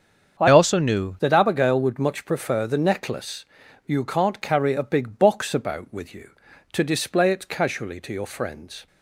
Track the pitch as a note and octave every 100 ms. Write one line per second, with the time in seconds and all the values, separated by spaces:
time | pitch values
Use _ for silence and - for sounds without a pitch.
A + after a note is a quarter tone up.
0 | _ _ _ _ C#3+ C#3+ F3 F#3 C#3 G#2
1 | F#2+ F#2+ C#3+ D#3+ G3+ D3 C3 C3 C3 B2
2 | C#3 C#3+ - D#3+ - A2+ A2 C#3+ E3+ F#3+
3 | - D2+ - - - - - - - C#3+
4 | B2 D#3+ F#3+ G3 - D3+ C#3 C#3 C3+ D3+
5 | A#2+ G#2+ G3+ - - C3+ G2+ D#2 F#2 G2
6 | F2 - - _ - - _ - D3 D#3+
7 | - F3+ F#3 F#3+ - - D#3+ - G2+ F2
8 | - G2 G2+ - G#2+ D2+ F2+ - - _